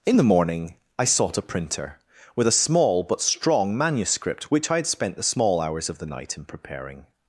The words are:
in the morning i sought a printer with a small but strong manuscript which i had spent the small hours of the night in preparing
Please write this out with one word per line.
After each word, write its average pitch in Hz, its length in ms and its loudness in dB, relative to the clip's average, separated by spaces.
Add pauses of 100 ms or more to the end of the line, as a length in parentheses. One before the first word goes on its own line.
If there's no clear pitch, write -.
in 254 140 4
the 190 80 8
morning 85 520 2 (220)
i 127 60 2
sought 104 320 0
a 101 60 -2
printer 78 580 -6 (340)
with 117 140 2
a - 140 2
small 127 420 2
but - 160 -2
strong 107 560 0
manuscript 135 760 -2
which 151 220 2
i 165 40 2
had 165 100 -2
spent - 320 -4
the - 140 -2
small 101 280 2
hours 80 300 -4
of 78 80 -10
the 82 80 -10
night 67 320 -10
in 73 80 -14
preparing 67 600 -14 (220)